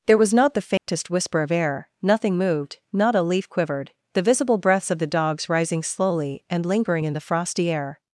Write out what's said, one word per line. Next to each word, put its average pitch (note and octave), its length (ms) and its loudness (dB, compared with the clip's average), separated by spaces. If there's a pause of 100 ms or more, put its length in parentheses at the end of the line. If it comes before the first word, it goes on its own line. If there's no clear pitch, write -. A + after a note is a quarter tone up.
There A3 100 6
was G#3+ 160 4
not C4 220 4
the G3+ 60 0
faintest - 500 -4
whisper F3 320 -2
of D3 80 -4
air, D#3+ 380 -2 (120)
nothing G3+ 340 2
moved, F3 440 -2 (120)
not G#3+ 240 2
a F#3+ 60 4
leaf F3 260 -2
quivered, D3 440 -4 (220)
the F#3+ 100 0
visible A#3+ 340 2
breaths F#3+ 320 2
of F3 80 -2
the D#3+ 100 -2
dogs D#3 400 -2
rising E3 360 -2
slowly D#3+ 680 -2
and F3 160 -2
lingering F3+ 400 0
in D3+ 120 -2
the D3+ 60 -6
frosty F3 480 -2
air. C#3+ 300 -4 (180)